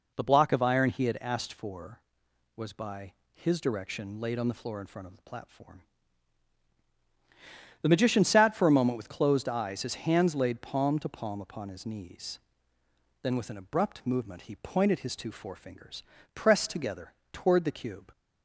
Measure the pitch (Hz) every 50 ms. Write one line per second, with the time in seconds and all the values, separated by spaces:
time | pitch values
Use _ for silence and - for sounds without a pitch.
0 | _ _ _ - 120 - 139 143 151 - 143 123 123 123 127 131 131 127 - -
1 | 131 120 110 - - 123 123 117 - - - - - 104 95 87 85 - 117 _
2 | _ _ _ _ _ _ _ _ _ _ _ - 110 104 - - 110 104 98 98
3 | 98 95 _ _ _ _ _ _ - 170 175 160 - 139 110 98 95 - - -
4 | 104 98 104 110 117 117 120 120 120 120 113 - - 120 107 101 98 - - 104
5 | 95 90 95 98 _ - 120 117 - _ - _ - - - 92 _ _ _ _
6 | _ _ _ _ _ _ _ _ _ _ _ _ _ _ _ _ _ _ _ _
7 | _ _ _ _ _ _ _ _ - - - - - - _ _ - 156 170 165
8 | 226 233 - 220 180 - - 214 214 220 214 - 196 160 147 135 123 123 120 110
9 | 104 - - - 151 143 143 135 - 131 120 120 110 98 98 - - 123 - -
10 | - 160 165 170 180 175 147 139 131 123 120 117 - - - 135 139 143 147 156
11 | - 156 - - 120 107 101 101 98 - - 113 101 101 92 92 - 117 110 104
12 | 92 87 90 - - - - - _ _ _ _ _ _ _ _ _ _ _ _
13 | _ _ _ _ - 131 127 123 110 - 110 101 95 _ - 160 202 - - -
14 | _ 123 127 127 117 98 87 87 - - 104 _ - - - 185 196 208 185 -
15 | - 123 - - - 113 - - - 101 90 - _ 92 90 - - - - -
16 | _ _ _ - - _ _ - - 220 214 - - - - 170 139 110 90 87
17 | 85 - _ _ _ _ - - - 185 180 180 165 151 - - - 117 92 95
18 | - - _ _ _ _ _ _